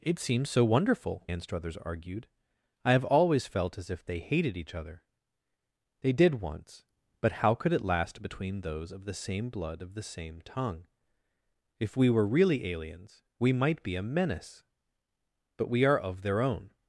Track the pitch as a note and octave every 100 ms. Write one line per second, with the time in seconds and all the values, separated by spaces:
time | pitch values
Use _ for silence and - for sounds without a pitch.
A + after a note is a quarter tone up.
0 | D#3 F3 - A#2+ C#3 - A#2 A#2 G#3+ A#3+
1 | - F2 - F2 - F2 E2 D#2+ E2+ E2+
2 | E2+ F#2+ - _ _ _ _ _ B2 B2+
3 | C3 C#3+ F3 C#3+ - G2 F2+ - F2 F2+
4 | - F2 - D3+ D#3+ F2 D#2+ E2+ D#2+ E2
5 | _ _ _ _ _ _ _ _ _ _
6 | C3 B2+ F3 C3 E2+ E2 - - _ _
7 | _ _ A2+ - G#2+ A#2 E3+ E3 F#2+ F2
8 | E2+ - G2 - F#2+ G2 E2 D#2 E2+ F#2+
9 | G2 F#2+ - F#2+ B2 G#2+ D#2+ E2 F#2 G#2
10 | - - D#2+ E2 - - C3 E2 - _
11 | _ _ _ _ _ _ _ _ A2+ C3
12 | B2 A2+ G2+ C#3 F#3+ C3+ G2 E2 D#2+ E2+
13 | - _ _ _ B2 B2+ C#3 E3 - F2+
14 | G#2 D#3 F3+ D#2+ - - _ _ _ _
15 | _ _ _ _ _ - A2+ A#2+ C3+ C#3+
16 | F#2+ F#2 G2+ G2+ C3 F#2+ G2 _